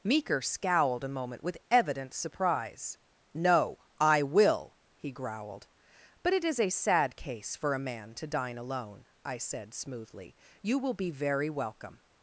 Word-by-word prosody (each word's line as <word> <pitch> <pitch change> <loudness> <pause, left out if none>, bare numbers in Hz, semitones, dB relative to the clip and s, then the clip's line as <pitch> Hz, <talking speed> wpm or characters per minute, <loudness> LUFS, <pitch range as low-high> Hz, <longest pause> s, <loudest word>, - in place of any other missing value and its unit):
Meeker 260 - +3
scowled 140 -6 +2
a - - -2
moment 125 -3 -7
with 175 0 -4
evident 145 - +3
surprise. 170 +2 -2 0.4
"No, 170 0 +4 0.2
I 155 -1 +6
will," 185 +10 +4 0.2
he 145 - -8
growled. 110 -6 -9 0.5
"But 360 - +2
it 375 -2 +3
is 320 -6 +1
a 215 -5 +3
sad 140 -7 +3
case 120 -6 -7
for 145 -2 0
a - - -1
man 115 -5 -7
to 155 - -7
dine 130 -5 -3
alone," 120 -4 -8 0.2
I - - -5
said 110 +2 -6
smoothly. 120 -5 -10 0.3
"You 240 +7 +1
will 265 -1 -1
be 190 -5 -3
very 145 0 -1
welcome." 110 -7 -7
145 Hz, 155 wpm, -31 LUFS, 125-180 Hz, 0.5 s, I